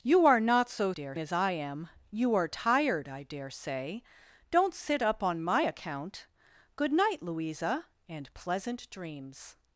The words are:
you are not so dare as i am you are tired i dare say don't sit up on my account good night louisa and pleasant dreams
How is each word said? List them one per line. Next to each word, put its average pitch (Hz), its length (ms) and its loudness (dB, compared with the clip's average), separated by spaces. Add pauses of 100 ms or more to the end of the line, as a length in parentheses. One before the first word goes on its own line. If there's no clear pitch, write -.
you 330 220 8
are 262 140 8
not 240 300 4
so 190 240 0
dare 143 280 -6
as 160 140 -4
i 185 180 2
am 151 380 -4 (220)
you 233 240 0
are 175 120 4
tired 226 600 0
i 139 160 -10
dare 139 260 -10
say 143 540 -6 (460)
don't 359 220 4
sit - 300 -2
up 214 180 0
on 170 220 0
my 202 200 2
account 160 680 -6 (500)
good 285 160 0
night 381 300 2
louisa 165 640 -4 (200)
and 160 280 -12
pleasant 196 560 -6
dreams 147 680 -12 (200)